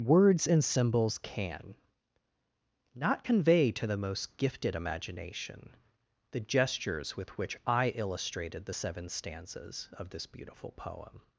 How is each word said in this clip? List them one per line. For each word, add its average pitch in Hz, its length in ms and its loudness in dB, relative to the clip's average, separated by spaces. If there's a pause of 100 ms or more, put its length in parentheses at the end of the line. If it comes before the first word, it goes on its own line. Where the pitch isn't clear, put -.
Words 180 420 8
and 160 160 6
symbols 117 560 2
can 92 560 -8 (1200)
not 160 280 0
convey 165 520 6
to - 140 -4
the 104 100 0
most 98 400 -4
gifted 120 400 -2
imagination 85 960 -8 (600)
the - 80 -4
gestures 107 800 -2
with - 200 -10
which 95 200 -6 (100)
I 120 300 2
illustrated 87 720 -6
the 92 80 -8
seven 87 360 -6
stanzas - 880 -12
of - 160 -10
this - 180 -10
beautiful - 480 -16
poem. - 460 -12 (180)